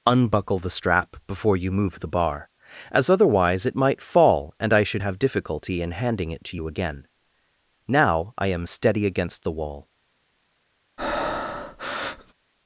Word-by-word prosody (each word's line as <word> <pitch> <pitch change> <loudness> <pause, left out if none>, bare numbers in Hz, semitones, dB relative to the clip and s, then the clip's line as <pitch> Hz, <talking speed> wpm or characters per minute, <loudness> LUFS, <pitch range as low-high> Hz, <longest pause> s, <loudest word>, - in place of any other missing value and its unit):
Unbuckle 110 -5 +3
the 90 0 -6
strap - - +1
before 100 +1 +1
you 95 +1 -3
move 95 -2 -2
the - - -8
bar, - - -2 0.4
as - - +4
otherwise 95 - +4
it - - -2
might 135 0 +2
fall 90 - +4
and 110 0 +1
I 105 - +7
should 105 0 -1
have 100 -2 -4
difficulty 90 - -2
in 85 - -5
handing 100 -3 -3
it 80 - -11
to 90 - -7
you 80 -2 -7
again. 75 -4 -6 0.8
Now, 80 +9 +3
I 100 - -1
am 85 -2 -3
steady 105 +4 +1
against 90 -3 -3
the - - -2
wall." 75 -3 -9
95 Hz, 145 wpm, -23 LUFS, 85-110 Hz, 0.8 s, I